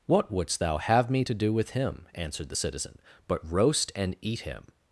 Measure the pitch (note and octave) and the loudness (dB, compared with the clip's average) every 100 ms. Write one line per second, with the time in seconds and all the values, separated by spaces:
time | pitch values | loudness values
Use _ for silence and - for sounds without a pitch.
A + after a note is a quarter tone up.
0 | - F#3 - F#2 E2+ - E2+ D#2 - A#2 | 4 2 2 -4 -2 -2 0 0 4 4
1 | B2 C3 B2+ G#2+ G#2+ A2 A2 B2+ B2+ B1+ | 4 0 0 0 2 2 0 -2 -2 -4
2 | - - D#2+ - C#2+ - E2+ C#2 - - | -12 -8 -8 -6 -6 -4 -4 -4 -10 -12
3 | - - - E2+ D#2+ F2 B2 D#3 - - | -20 -20 -4 -4 0 2 4 2 -4 -2
4 | F#2+ - G#2+ A#2 E2 A#1 - _ _ | -4 -2 -6 -6 -8 -12 -14 _ _